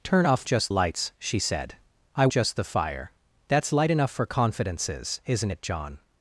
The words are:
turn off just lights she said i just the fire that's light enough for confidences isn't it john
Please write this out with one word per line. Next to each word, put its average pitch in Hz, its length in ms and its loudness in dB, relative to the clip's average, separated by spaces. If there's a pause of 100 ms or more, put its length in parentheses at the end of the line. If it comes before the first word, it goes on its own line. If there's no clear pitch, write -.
turn 180 220 4
off 131 200 4
just - 260 0
lights 92 480 0
she - 200 -2
said 76 360 -4 (400)
i 135 160 4
just - 260 0
the - 80 -2
fire 76 480 -4 (360)
that's 147 240 2
light 151 180 2
enough 151 200 2
for 120 160 -2
confidences 90 1000 -2
isn't 110 240 0
it 95 140 -4
john 73 360 -6 (220)